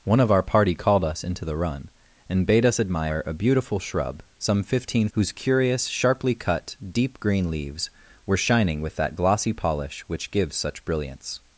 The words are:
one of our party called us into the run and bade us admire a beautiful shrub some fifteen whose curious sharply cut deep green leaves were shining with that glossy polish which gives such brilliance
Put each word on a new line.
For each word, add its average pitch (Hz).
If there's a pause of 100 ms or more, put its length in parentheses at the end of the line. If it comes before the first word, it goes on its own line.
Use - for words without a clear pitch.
one 107
of 117
our 95
party 98
called 98
us 78
into 90
the 80
run 76 (360)
and 92
bade 113
us 117
admire 80
a 80
beautiful 120
shrub 82 (160)
some 101
fifteen 117
whose 104
curious 131
sharply 127
cut - (100)
deep 120
green 98
leaves 76 (380)
were 98
shining 101
with 78
that 78
glossy 95
polish 76
which -
gives 90
such -
brilliance 73 (200)